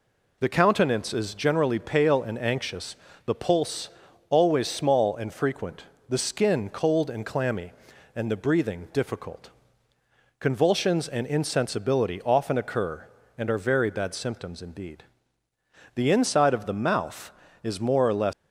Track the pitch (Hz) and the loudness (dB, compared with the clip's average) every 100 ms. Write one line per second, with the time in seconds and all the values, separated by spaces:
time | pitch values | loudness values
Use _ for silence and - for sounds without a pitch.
0 | _ _ _ _ 131 - 185 208 160 113 | _ _ _ _ 0 4 4 4 2 2
1 | - 127 104 - 147 160 143 113 - 151 | -2 -4 -4 -2 0 2 2 0 0 2
2 | 151 139 - 117 117 127 - 92 - - | 4 2 0 -2 -2 -2 -4 -8 -12 -14
3 | - - - 107 - 175 151 - - - | -20 -12 -6 -4 2 2 0 -6 -12 -16
4 | - _ _ 151 175 151 113 - 143 135 | -20 _ _ 4 6 4 0 -2 2 4
5 | 107 110 107 - 139 - 95 - - _ | 2 0 -8 -2 -2 -2 -10 -10 -20 _
6 | - 127 - - 208 156 101 - 160 160 | -4 -4 -2 0 2 2 -2 -2 0 2
7 | 147 113 110 139 131 107 87 - - - | 0 -6 -4 -2 0 -2 -6 -16 -20 -20
8 | - 117 113 104 135 165 113 87 87 139 | -12 -6 -2 0 2 2 2 -6 -4 -2
9 | 127 110 - 82 - _ _ _ _ _ | -2 -6 -10 -14 -20 _ _ _ _ _
10 | _ _ _ _ 139 120 165 196 196 170 | _ _ _ _ -4 2 2 4 2 0
11 | 143 120 127 147 151 143 120 - 101 135 | -2 -4 -2 -2 0 0 0 -2 0 0
12 | 104 90 123 131 - 127 - 123 90 78 | 0 -2 2 2 2 -2 -2 -4 -4 -6
13 | - - _ - 113 110 104 135 113 101 | -14 -20 _ -6 -2 0 2 2 0 -2
14 | 95 - 123 113 87 85 87 85 90 76 | -6 -4 -6 -6 -10 -12 -12 -12 -12 -14
15 | - _ _ _ _ _ _ - - - | -20 _ _ _ _ _ _ -20 -10 -2
16 | 127 214 254 151 143 120 104 101 139 185 | 2 4 4 4 4 2 -2 -2 0 0
17 | 80 - - - - _ 113 98 117 135 | -2 -12 -18 -20 -20 _ -8 -4 0 2
18 | 123 104 104 - _ | 2 2 0 -2 _